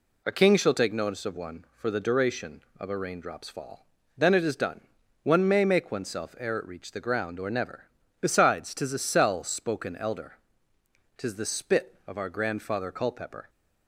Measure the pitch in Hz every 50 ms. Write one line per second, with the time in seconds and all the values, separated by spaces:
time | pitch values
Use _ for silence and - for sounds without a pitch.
0 | _ _ _ _ _ 110 - - 190 196 202 185 - 156 135 - 120 107 107 113
1 | 104 104 98 - - 107 85 87 87 80 80 85 87 _ _ _ - 117 101 104
2 | 95 117 120 135 131 123 - - - 80 73 69 _ _ _ - - 95 101 98
3 | 95 92 92 87 82 85 80 78 - - - 90 71 - 101 _ _ _ _ _
4 | _ _ _ - 147 175 196 185 165 160 131 - 120 90 78 - _ _ _ _
5 | _ _ _ _ _ 127 160 180 190 190 196 202 196 190 185 170 - - - 98
6 | 92 - - 92 82 - - - 127 117 113 107 - - 90 87 - - _ 104
7 | 90 117 123 120 95 85 90 90 92 98 113 123 113 - - - - _ _ _
8 | _ _ _ _ - 170 - - 175 135 107 87 80 - - - 147 131 139 151
9 | - - - 175 143 110 95 85 - - - - _ 117 110 - - 98 87 85
10 | 107 110 107 85 76 - - _ _ _ _ _ _ _ _ _ _ _ _ _
11 | _ _ _ - - 120 98 104 107 - - - - _ 196 156 - - _ _
12 | _ - 95 101 95 92 85 101 107 110 110 104 - - 110 98 92 90 - -
13 | 127 120 - - 87 - - 55 - _ _ _ _ _ _ _ _